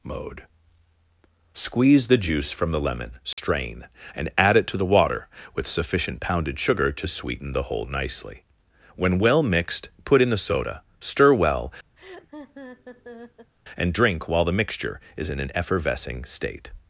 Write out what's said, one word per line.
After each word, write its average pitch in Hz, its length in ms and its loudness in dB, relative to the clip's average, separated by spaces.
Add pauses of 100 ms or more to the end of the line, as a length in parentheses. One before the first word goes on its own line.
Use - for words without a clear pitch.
Mode. - 400 -10 (1080)
Squeeze 131 540 6
the 127 100 8
juice 80 340 0
from 82 200 -2
the 78 80 0
lemon; 60 440 -4
strain, 62 640 -4 (280)
and - 200 -4
add 101 220 6
it 98 100 4
to - 100 -6
the 95 80 0
water, 85 420 2 (260)
with - 140 -4
sufficient 78 540 -2
pounded 78 360 -2
sugar 69 340 0
to - 160 -6
sweeten 64 440 -2
the 65 120 -2
whole 57 220 -6
nicely. 64 580 -6 (520)
When 90 240 2
well 127 240 4
mixed, 87 460 -2 (140)
put 131 180 4
in 123 100 2
the 104 80 0
soda, 60 420 -2 (200)
stir 143 320 6
well, 71 380 0 (2000)
and 87 180 -2
drink 82 340 2
while 85 160 2
the 85 80 2
mixture 92 480 -2 (160)
is - 140 -6
in 71 80 -4
an 69 160 -6
effervescing 67 720 -2
state. - 480 -6 (180)